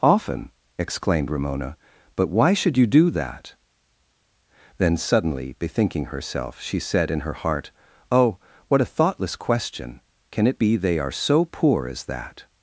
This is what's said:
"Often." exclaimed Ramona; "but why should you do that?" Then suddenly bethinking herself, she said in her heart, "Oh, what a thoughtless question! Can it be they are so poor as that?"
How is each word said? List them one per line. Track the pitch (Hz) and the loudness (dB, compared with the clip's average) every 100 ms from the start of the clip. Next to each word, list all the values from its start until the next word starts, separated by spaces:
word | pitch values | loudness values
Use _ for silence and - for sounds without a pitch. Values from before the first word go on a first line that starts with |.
"Often." | 135 208 - 62 - _ _ - | 4 4 0 -6 -8 _ _ -6
exclaimed | 87 - - 82 71 | -6 -4 0 0 0
Ramona; | 73 69 69 65 76 _ _ _ | -2 -4 -4 -8 -10 _ _ _
"but | - 87 | -2 0
why | 92 147 | 2 2
should | 202 185 131 | 2 2 2
you | 117 | 4
do | 135 175 | 6 4
that?" | 87 64 - - _ _ _ _ _ _ _ _ _ _ _ - - | 0 -6 -10 -18 _ _ _ _ _ _ _ _ _ _ _ -20 -2
Then | 90 82 | 0 0
suddenly | - 117 82 67 65 - | 2 0 0 -4 -8 -8
bethinking | 85 - 104 80 69 | -4 0 0 0 -6
herself, | 69 - 69 62 - | -8 -6 -6 -6 -10
she | - 92 | -6 -6
said | - 92 80 | 0 0 0
in | 80 | -2
her | 73 | -4
heart, | 71 82 76 - _ _ _ _ | -4 -2 -4 -6 _ _ _ _
"Oh, | 127 123 95 _ _ _ | 2 2 0 _ _ _
what | 139 | 2
a | 123 | 2
thoughtless | - 170 - 92 - | 2 0 0 -6 -4
question! | - 117 - - 62 60 _ _ _ | -2 -2 -2 -10 -12 -14 _ _ _
Can | - 110 | 0 2
it | 127 | 2
be | 107 110 | 2 2
they | 90 82 | 0 0
are | 69 | -2
so | - - 147 170 | -6 0 2 0
poor | - 156 92 62 | 0 2 2 -2
as | 65 | -10
that?" | - 65 60 - - _ | -10 -10 -10 -16 -20 _